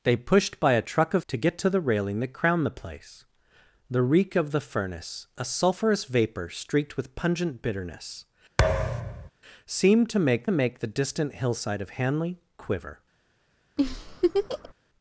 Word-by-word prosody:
They 120 -1 +5
pushed 195 +11 +3
by 145 -5 +5
a 115 - +4
truck 160 +7 +1
of 185 -3 +3
to - - -3
get 170 +2 +1
to 195 - +3
the 195 0 +2
railing 105 - 0
that 130 +1 -4
crowned 170 -1 +2
the - - 0
place. - - -15 0.6
The 125 0 +2
reek 175 +10 +4
of 165 -5 +2
the 150 -1 +1
furnace, 95 -9 -6
a 125 - -5
sulphurous 185 - +2
vapor 110 -8 0
streaked 145 +10 -2
with 135 -1 -6
pungent 170 -7 -2
bitterness, 95 -8 -7 1.4
seemed 220 +4 +5
to 215 - +1
make 125 - +2
make 125 - +1
the - - -4
distant 140 +5 -2
hillside 115 -5 -3
of 95 - -10
Hanley 160 +7 -2 0.2
quiver. - - -6
135 Hz, 150 wpm, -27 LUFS, 120-175 Hz, 1.4 s, They